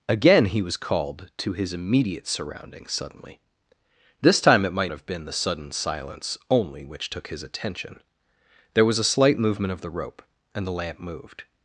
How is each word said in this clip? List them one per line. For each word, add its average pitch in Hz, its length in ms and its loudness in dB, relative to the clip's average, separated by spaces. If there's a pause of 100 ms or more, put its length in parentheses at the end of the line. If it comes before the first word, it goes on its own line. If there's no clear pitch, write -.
Again 127 360 6
he 101 160 0
was 87 160 -4
called 78 600 -4
to 101 160 -4
his 90 200 -4
immediate 92 540 0
surroundings - 640 -10
suddenly. - 480 -10 (800)
This 190 200 6
time 113 240 8
it 87 80 -4
might 95 180 -2
have 76 140 -12
been 85 200 -8
the 76 80 -12
sudden 76 380 -4
silence - 640 -6 (120)
only 78 360 0
which 73 240 -10
took - 180 -10
his 71 160 -10
attention; - 580 -10 (720)
there 110 120 8
was 110 140 4
a 113 40 0
slight 135 340 4
movement 104 360 0
of 90 80 -8
the 85 100 -8
rope, 78 320 -8 (320)
and 98 100 -4
the 92 60 -4
lamp 85 280 -6
moved. - 440 -12 (220)